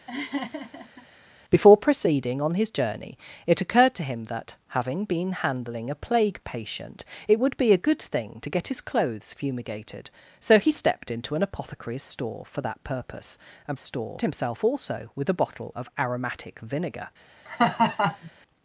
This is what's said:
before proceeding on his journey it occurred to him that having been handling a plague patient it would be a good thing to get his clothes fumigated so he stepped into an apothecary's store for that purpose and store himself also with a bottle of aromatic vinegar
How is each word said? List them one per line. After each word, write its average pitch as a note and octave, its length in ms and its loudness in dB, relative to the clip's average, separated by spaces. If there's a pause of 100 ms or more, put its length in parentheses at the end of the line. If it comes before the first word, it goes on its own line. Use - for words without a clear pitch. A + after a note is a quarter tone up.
(1500)
before G3+ 280 10
proceeding C#3+ 640 2
on D#3+ 140 0
his G#3+ 140 0
journey G#2+ 480 -4 (280)
it E3+ 160 4
occurred B3+ 340 6
to E3+ 80 -4
him A#2 220 -4
that - 300 -8 (120)
having C3 380 -2
been F3+ 260 0
handling A#2+ 580 -4
a D3 60 -4
plague G#3+ 480 0
patient - 600 -8 (200)
it G#3+ 140 6
would C4+ 160 2
be A#3 160 4
a F#3 60 8
good D4+ 240 2
thing A2+ 400 -6
to - 80 -6
get F3 180 -2
his - 140 -4
clothes C3 500 -2
fumigated A#2 800 -6 (320)
so G#3+ 180 8
he D4+ 120 4
stepped - 380 0
into A#2+ 260 -4
an F3+ 80 2
apothecary's - 600 -8
store G#2+ 420 -6
for - 140 -8
that A#2+ 240 -6
purpose - 540 -6 (280)
and C#3 120 -4
store G#2+ 420 -6
himself C3+ 420 -2
also G#3+ 540 -2
with C#3 140 -2
a F3+ 100 -2
bottle - 340 -2
of B2 140 -8 (100)
aromatic B2 640 -4
vinegar C#3 480 -6 (1600)